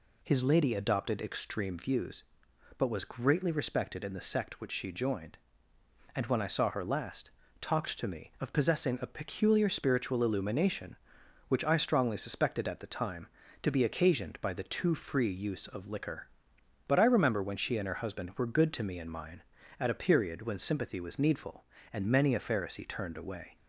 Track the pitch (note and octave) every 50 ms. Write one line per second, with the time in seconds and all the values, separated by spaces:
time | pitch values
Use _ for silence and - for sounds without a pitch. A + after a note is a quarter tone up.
0 | _ _ _ _ _ - D3+ B2+ B2+ C3 D3+ E3+ D3+ B2+ A2+ G2+ G2+ A2 G#2 G2
1 | - - G#2+ G2+ G#2+ G2+ - - - - - A2 G2+ F#2+ F2+ E2 - - C3+ A#2+
2 | F2+ - - - - _ _ _ _ _ _ _ - - - - C3+ A#2+ A#2 G2
3 | - - - B2 A#2+ C3+ D3+ F3+ F3+ F3 D#3 D3+ C3 - - C3 G2+ - - -
4 | - G2+ F#2+ F#2 - - - C3 A2 - - - A2 G2+ - - - F#2+ F2 F2
5 | B2 C3+ C3 F2 D#2+ D#2+ - - _ _ _ _ _ _ _ - _ _ _ _
6 | - - - C#3 A#2+ A2+ B2+ A2 G#2 F#2+ - - A#2+ G#2 - G2+ F2+ F#2+ C3 D3+
7 | B2+ F#2+ - - - - - _ - _ _ _ - - D#3+ D#3 D#3+ - - -
8 | - G2+ F2 D#2 - - - - C3+ - - D3+ C3+ E3+ D#3 - - C#3 A#2+ -
9 | B2+ - _ - D#3 - - - A3 G#3+ A3 G#3+ G#3+ G3 - - - C3+ B2+ B2
10 | - - C3 A#2+ A#2+ A#2 G#2+ G2 F#2+ G2+ A2+ C3+ F3+ G3 - - G2 F2+ - -
11 | _ - - - - - - - - - C3+ B2 - D3 D#3+ D#3 - - D#3+ C3+
12 | B2+ A#2+ G#2+ G2+ - A2+ - - D#3 C3+ - - G2 G2 F2+ - - - - -
13 | B2 G2+ F2+ E2+ E2+ - _ - - - - - - D3+ C3+ C#3 B2 A2 - -
14 | F3 F#3 D#3+ A2+ F#2+ E2 - - - G2 F2+ F#2+ F#2 - - - - F3 E3 -
15 | - - - C#3 B2 G#2 F#2 F#2 G2+ G#2 F#2+ - - - - G2 F#2 G2+ G#2 G2+
16 | - - D#2+ - - - - _ _ _ _ _ _ _ _ _ _ - C#3 D#3+
17 | G#3+ B3 B3 G#3+ D#3+ B2+ A2 G#2 F#2+ G2+ G2+ - - - B2 G#2+ G2 G2 F#2 -
18 | - G#2+ F#2+ - F2+ F2 - - B2 A#2 A2+ D#3 D#3+ D#3 D#3 - A2 G2 F2+ F2
19 | E2 E2 E2 D#2+ D#2 D#2 E2+ - - _ _ - - - - - C3 A#2+ A2+ -
20 | - - E3+ C3+ G#2 E2+ E2 E2 A2 A2+ G#2 - - - D#3 C#3 A#2+ - - F#2
21 | F2 E2+ - - C#3 D#3 D3 - - - - - _ _ _ - - - - A2
22 | F#2+ G#2 B2 C3+ C#3+ C#3+ B2 F#2+ - - A2+ G2+ F2 D#2+ - - G2 - - -
23 | G2+ F2 E2 - E2 F2+ F#2+ F2 E2 - - _ _